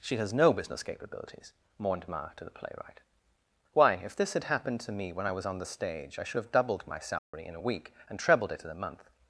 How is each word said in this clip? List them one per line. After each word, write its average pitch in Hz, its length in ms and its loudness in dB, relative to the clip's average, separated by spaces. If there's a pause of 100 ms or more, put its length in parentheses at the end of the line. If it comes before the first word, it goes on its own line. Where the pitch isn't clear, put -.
"She 131 140 0
has 104 160 0
no 147 180 8
business 95 300 -4
capabilities," - 720 -12 (240)
mourned 92 300 -2
Ma 78 300 -6
to - 60 -12
the - 60 -10
playwright. - 520 -12 (720)
"Why, 139 200 10
if 95 220 -6
this 202 180 0
had 170 120 0
happened 131 360 -2
to - 100 -8
me 98 220 -4
when 95 140 -2
I 98 60 0
was 92 120 -2
on 95 140 -2
the 90 80 -4
stage, 78 520 -6
I 98 60 -6
should - 140 -4
have 110 160 -2
doubled 123 340 4
my 78 140 -8
salary - 480 -8
in 85 80 -10
a 85 60 -8
week 104 340 -4 (160)
and 101 100 -8
trebled 107 320 6
it 76 140 -6
in 80 40 -6
a 78 60 -8
month!" 90 340 -8 (200)